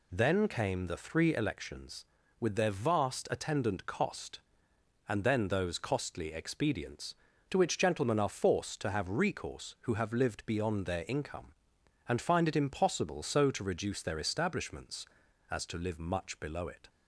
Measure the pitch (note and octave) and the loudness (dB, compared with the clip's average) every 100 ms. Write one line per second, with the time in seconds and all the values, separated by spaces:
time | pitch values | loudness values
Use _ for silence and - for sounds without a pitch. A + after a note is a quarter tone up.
0 | _ F#2 B2 F#3+ G#3+ - G2+ F#2 F2+ F2 | _ 2 4 4 2 2 0 0 -2 -6
1 | - D#3+ E3 - G2+ - - C2 C2+ - | -2 2 4 2 -2 -4 -10 -12 -12 -16
2 | - _ _ _ A#2 G2+ A2 G2 C3 E3+ | -16 _ _ _ -2 2 0 2 2 4
3 | C3 - - B2 - D3 A2+ F#2+ - - | 2 -2 -4 -4 0 2 2 0 -6 -2
4 | D3 - - - _ _ _ _ _ _ | -2 -4 -14 -16 _ _ _ _ _ _
5 | - G#2 G2 C3+ G2 F#2+ F2+ E2+ - F#2 | -4 2 4 4 4 2 0 -2 -2 -2
6 | - - D#2+ D#2+ - - D3+ G#2 C2+ D2 | -2 -6 -6 -6 -8 -2 0 0 -6 -10
7 | - - _ _ _ F#3 E3 - F#3+ E3 | -14 -14 _ _ _ 2 2 4 2 4
8 | B2+ G#2+ G2+ - G3 G2 - - G#2+ G#2 | 2 4 2 4 4 4 0 -6 -2 -2
9 | F2+ A2 G3+ - D2+ C2 - - - G#2+ | -2 2 0 0 -8 -8 -14 -8 -2 0
10 | A2 A#2 C3 G2+ - G#2+ A2 G#2 F2+ F2 | 0 2 0 0 -2 0 2 0 -2 -4
11 | E2 C3+ C#3 - - _ _ _ _ _ | -2 -4 -4 -12 -14 _ _ _ _ _
12 | - B2+ - E3+ D#3+ D3+ C#3 - F#3 - | -2 -2 4 4 4 2 0 2 0 2
13 | F#2 D2 - D3 C#3 - F#2+ E2 G2+ F#2+ | -4 -4 0 4 4 2 -2 -2 -2 -4
14 | - D#2+ D2 - F3 C3+ - C#2 B1 - | -4 -4 -2 -2 -2 -4 -6 -10 -12 -14
15 | - _ _ _ _ E2 - F2 F2+ E2 | -14 _ _ _ _ -6 -4 -4 -4 -4
16 | E2 F#2+ - - D#2 E2 E2 - - _ | -4 -4 -4 -10 -6 -6 -6 -10 -20 _